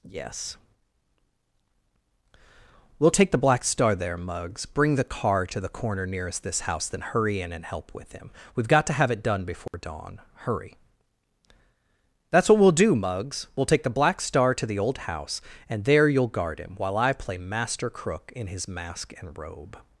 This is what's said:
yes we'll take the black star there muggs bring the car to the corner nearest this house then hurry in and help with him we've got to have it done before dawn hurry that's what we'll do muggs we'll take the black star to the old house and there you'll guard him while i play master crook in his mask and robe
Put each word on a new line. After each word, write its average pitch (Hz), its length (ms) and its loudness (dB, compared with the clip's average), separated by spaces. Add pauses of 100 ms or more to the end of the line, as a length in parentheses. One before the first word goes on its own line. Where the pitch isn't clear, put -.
yes - 540 -10 (2500)
we'll 156 120 8
take 196 200 6
the 151 60 2
black 131 260 4
star 110 320 2
there 87 220 -4
muggs 87 500 -8
bring 147 280 2
the 127 80 0
car 98 440 0
to - 120 -6
the 92 100 -6
corner 98 360 -4
nearest 90 380 -6
this - 180 -4
house 82 260 -4
then - 140 -8
hurry 104 400 0
in 87 100 -8
and 85 140 -10
help - 300 -10
with - 160 -14
him - 180 -16 (260)
we've 113 120 -2
got 151 200 6
to 160 60 -2
have 135 160 4
it 107 140 -4
done 101 200 0
before - 340 -10
dawn 82 440 -12 (140)
hurry - 400 -6 (1500)
that's 175 180 6
what 214 120 10
we'll 196 120 10
do 180 240 6
muggs 95 600 -4
we'll 135 100 0
take 151 180 4
the 135 60 0
black 143 320 2
star 127 320 2
to - 140 -2
the 104 120 -2
old 120 200 -2
house - 420 -8 (260)
and 107 180 -4
there 151 240 6
you'll 135 180 2
guard 85 320 -4
him 82 180 -12
while 98 200 -2
i 123 140 2
play 95 280 -6
master 110 500 -6
crook - 460 -8
in 117 120 -8
his 90 200 -8
mask 87 520 -10
and 82 180 -14
robe 78 440 -14 (200)